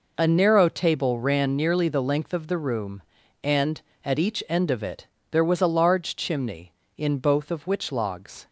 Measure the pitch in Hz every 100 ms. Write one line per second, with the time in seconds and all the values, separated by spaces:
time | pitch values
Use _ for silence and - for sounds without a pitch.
0 | _ - 165 165 202 214 175 - 170 151
1 | 135 120 131 143 135 139 160 180 170 139
2 | 127 147 - 175 156 175 147 113 101 98
3 | _ _ _ _ 147 143 147 156 _ _
4 | 139 135 190 - - 175 175 117 101 -
5 | - _ _ 160 165 175 175 165 170 185
6 | 160 - - 147 123 82 90 _ _ -
7 | 151 143 143 147 147 165 - 196 - 127
8 | 104 90 101 - -